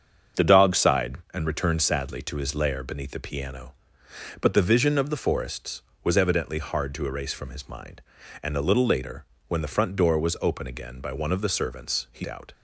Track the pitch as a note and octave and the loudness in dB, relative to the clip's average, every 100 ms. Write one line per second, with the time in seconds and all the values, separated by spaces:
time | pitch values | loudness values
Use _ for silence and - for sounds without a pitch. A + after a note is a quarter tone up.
0 | _ _ _ - E2 G2 G2 F2+ E2 C2+ | _ _ _ 2 8 8 8 6 4 2
1 | A#1+ C2+ - - D#2 D2+ F2 D#2+ - D2+ | -2 -8 -10 -4 -2 0 0 0 0 0
2 | C2 B1+ - D2 C2+ D2 D2 C2 C2 C#2+ | -2 -8 -6 -4 -4 0 0 -2 -6 -8
3 | C2+ - - C#2 C2+ C2 B1+ _ _ _ | -6 -8 -8 -6 -6 -10 -14 _ _ _
4 | - - - - - G#2 F2+ A#2+ C#3+ D3 | -20 -16 -16 0 4 4 6 4 6 2
5 | C#3 D3 - C#2 B1 - - - _ _ | 0 0 0 0 -2 -8 -10 -12 _ _
6 | - F2 F2+ E2+ - D#2 - D2+ C#2+ C#2+ | 2 4 4 2 0 -6 -2 -4 -4 -4
7 | C#2+ C#2 C#2+ - C2+ C2+ - A#1 G1+ - | -4 -4 -6 -8 -10 -10 -12 -14 -14 -18
8 | _ - - - D2+ D2 A#2 A2 B2 C#2 | _ -20 -20 -10 -4 0 2 4 4 2
9 | B1+ C2+ - _ _ E2+ D#2 - G2+ F#2+ | -2 -10 -14 _ _ -2 0 0 0 4
10 | E2+ D#2+ E2 - F2+ - C2 B1+ B1 B1+ | 4 4 0 0 -2 -2 -8 -8 -12 -8
11 | C2+ C#2 D2+ F#2+ G#2 - C2 B1 B1 - | -8 -4 -2 0 -2 -2 -4 -6 -6 -6
12 | - - B1 G1+ G1+ - | -6 -10 -10 -10 -16 -20